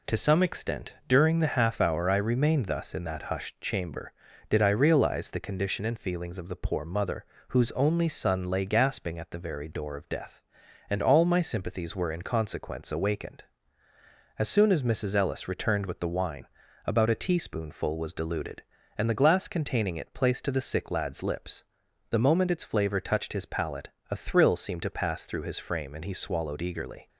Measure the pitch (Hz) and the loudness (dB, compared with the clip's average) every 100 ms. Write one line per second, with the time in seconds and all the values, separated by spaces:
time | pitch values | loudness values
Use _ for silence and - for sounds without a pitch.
0 | - 113 - 160 180 - - 69 - - | -2 0 4 4 2 -2 -4 -4 -6 -18
1 | _ 127 160 165 156 - 113 - 90 80 | _ 4 6 4 0 2 0 2 2 2
2 | 90 98 107 120 147 156 101 73 - - | 2 2 2 2 2 2 0 -4 -4 -6
3 | 87 78 - 78 - _ - 101 90 - | -6 -8 -4 -6 -6 _ -4 -4 -4 -6
4 | - _ - - - 107 101 104 151 156 | -10 _ -20 -20 0 4 4 6 6 6
5 | 92 76 - - - 95 98 - 110 117 | 4 0 -4 -8 -6 -4 -2 -2 -4 -4
6 | 95 87 87 90 87 90 - 80 76 98 | -4 -4 -6 -8 -8 -4 0 0 -2 -2
7 | 95 78 - - - 123 117 - 143 170 | 0 -4 -10 -20 0 2 2 2 2 2
8 | 170 - 107 92 90 92 95 107 135 - | 0 0 0 0 0 -2 2 2 2 0
9 | 87 85 78 87 85 73 76 78 76 71 | -6 -8 -8 -8 -6 -6 -6 -6 -6 -8
10 | - 67 - - _ _ - - - 104 | -6 -8 -8 -18 _ _ -20 -20 -6 0
11 | - 147 170 175 170 107 104 - 85 95 | 4 4 4 2 0 -2 -4 -6 -6 -2
12 | 85 82 - 117 107 73 - 64 - 78 | -2 -4 -2 -2 0 -4 -8 -10 -4 -2
13 | 98 104 - - - _ _ _ _ _ | 0 -2 -8 -14 -20 _ _ _ _ _
14 | - _ _ - 110 202 214 165 123 110 | -20 _ _ -4 2 4 6 4 2 0
15 | 101 101 92 - - 90 - 101 95 87 | 0 2 0 -2 -6 -2 0 0 -2 -2
16 | 85 87 90 71 - _ _ _ - 107 | -2 0 -2 -4 -14 _ _ _ -2 2
17 | 110 110 - 180 - - 78 - 76 80 | 2 2 0 0 0 -6 -8 -4 -2 -2
18 | 80 80 82 82 73 - _ _ _ - | -4 -4 -2 -2 -4 -10 _ _ _ -4
19 | 113 113 147 185 - 170 147 120 101 82 | -2 4 4 4 0 -4 0 0 0 -4
20 | - - 127 123 - 131 - 98 - 85 | -8 0 0 2 -2 -2 0 -2 0 -2
21 | 73 73 98 - - - _ _ _ _ | -2 -2 -2 -4 -6 -12 _ _ _ _
22 | _ 110 127 170 180 175 - 110 101 98 | _ 2 4 4 2 0 0 2 2 0
23 | - 110 - 101 - - 82 71 - _ | 0 -2 0 -6 -4 -4 -4 -6 -10 _
24 | _ 107 - 180 139 87 - 85 95 - | _ -6 2 4 6 4 -2 -4 -4 -2
25 | 87 80 - 82 80 87 - 85 71 78 | -4 -4 -6 -6 -4 -6 -4 -4 -4 -8
26 | 90 92 - 85 76 71 90 82 64 53 | -6 -6 -2 -2 -2 -4 -4 -4 -8 -10
27 | - | -16